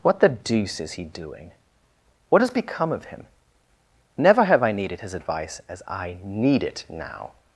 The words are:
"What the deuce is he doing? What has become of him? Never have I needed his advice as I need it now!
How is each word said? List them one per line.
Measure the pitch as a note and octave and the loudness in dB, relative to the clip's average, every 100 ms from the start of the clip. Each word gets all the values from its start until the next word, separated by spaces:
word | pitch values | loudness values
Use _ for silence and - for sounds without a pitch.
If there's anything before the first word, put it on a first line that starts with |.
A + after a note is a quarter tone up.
"What | E3+ F#3+ | 2 4
the | G3 | 4
deuce | B2+ - A2+ G2 - | 4 0 0 0 -6
is | D#2 | -10
he | - | -10
doing? | E2+ - D#2 B1 E2+ _ _ _ _ _ _ _ _ | -12 -12 -14 -14 -18 _ _ _ _ _ _ _ _
What | F3+ | 4
has | B3 | 4
become | B3 - - D#3+ | 0 -6 -4 -2
of | A#2 | -2
him? | - - - _ _ _ _ _ _ _ _ - | -8 -18 -18 _ _ _ _ _ _ _ _ 2
Never | E3 A3+ | 4 6
have | F#3+ D3 | 4 4
I | A#2+ | 4
needed | G2+ F#2+ F2+ | 0 -4 -6
his | G2+ | -8
advice | F2 - D#2+ D#2+ - - | -8 -6 -6 -8 -12 -16
as | F2+ - | -16 -10
I | F#2+ F2+ F2+ | -8 -8 -10
need | G2 G2+ C3 C3+ | -8 0 2 2
it | D#2+ - - | 0 -8 -14
now! | E2 C#2 G1+ G#1 _ _ | -12 -12 -12 -16 _ _